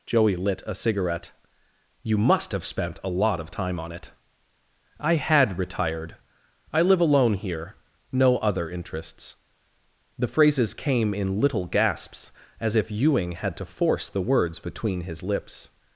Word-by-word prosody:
Joey 110 Hz, -4 st, +3 dB
lit 95 Hz, +2 st, -2 dB
a 105 Hz, -, -4 dB
cigarette. 95 Hz, -6 st, -1 dB, 0.7 s
"You 110 Hz, -1 st, +1 dB
must 105 Hz, -, +4 dB
have -, -, -2 dB
spent -, -, -1 dB
a 95 Hz, -, -3 dB
lot 95 Hz, +1 st, +1 dB
of 80 Hz, 0 st, -9 dB
time 90 Hz, -2 st, -3 dB
on 80 Hz, +1 st, -7 dB
it." 85 Hz, 0 st, -11 dB, 0.9 s
"I 160 Hz, +3 st, +2 dB
had 145 Hz, -, +4 dB
retired. 85 Hz, -3 st, -3 dB, 0.6 s
I 160 Hz, -, +4 dB
live 185 Hz, +1 st, +5 dB
alone 140 Hz, -9 st, +4 dB
here. 95 Hz, -1 st, -6 dB, 0.4 s
No 130 Hz, -1 st, +4 dB
other 95 Hz, -6 st, -1 dB
interests." 85 Hz, -2 st, -6 dB, 0.8 s
The 125 Hz, -, 0 dB
phrases 145 Hz, -7 st, +4 dB
came 120 Hz, -8 st, 0 dB
in 100 Hz, 0 st, -2 dB
little 115 Hz, -8 st, +1 dB
gasps, -, -, 0 dB, 0.3 s
as 110 Hz, -1 st, 0 dB
if 110 Hz, 0 st, +1 dB
Ewing 105 Hz, -, +2 dB
had -, -, -5 dB
to -, -, -6 dB
force -, -, 0 dB
the 95 Hz, -, -2 dB
words 90 Hz, -8 st, +1 dB
between 95 Hz, +1 st, -4 dB
his 85 Hz, -2 st, -7 dB
lips. 100 Hz, +2 st, -4 dB
100 Hz, 155 wpm, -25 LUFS, 90-125 Hz, 0.9 s, live